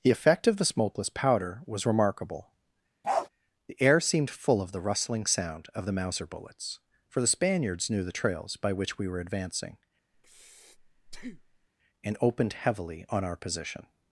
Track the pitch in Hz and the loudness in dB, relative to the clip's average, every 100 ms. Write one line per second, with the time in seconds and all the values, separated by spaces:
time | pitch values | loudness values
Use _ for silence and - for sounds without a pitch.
0 | 131 113 - 165 - 208 185 - 107 - | 4 6 4 6 2 2 0 2 -2 -2
1 | 101 - 135 113 90 104 165 104 117 110 | -6 0 2 4 0 -8 -8 -2 2 4
2 | 101 - - 80 - _ _ _ _ _ | 4 2 -10 -10 -14 _ _ _ _ _
3 | - - - _ _ _ - - 131 160 | -2 -2 -2 _ _ _ -18 2 6 6
4 | - 160 139 - - 110 90 92 98 - | 4 0 0 -2 2 2 2 -4 -2 -2
5 | - 113 107 - 87 80 - - 92 95 | -2 -2 0 0 -2 -8 -10 -6 -2 -2
6 | 92 - 78 - - - - - _ _ | -2 -4 -8 -10 -14 -12 -12 -12 _ _
7 | _ - 120 - 180 185 117 87 - 104 | _ -2 0 2 2 2 0 -2 -2 0
8 | 92 - 113 85 - - 101 95 95 - | -2 0 0 -2 -8 -4 -2 0 -4 -4
9 | 95 90 87 101 92 - - - _ _ | -4 -4 -4 -6 -4 -6 -10 -14 _ _
10 | _ _ _ - - - - - - _ | _ _ _ -20 -20 -20 -20 -20 -20 _
11 | - - 247 185 _ _ _ _ _ _ | -16 -12 -12 -16 _ _ _ _ _ _
12 | 104 104 120 - 113 - 127 98 85 82 | -6 2 2 4 -2 2 -2 0 -6 -10
13 | - 107 92 87 92 85 76 - - _ | -2 -2 -2 -4 -6 -6 -8 -12 -18 _
14 | _ | _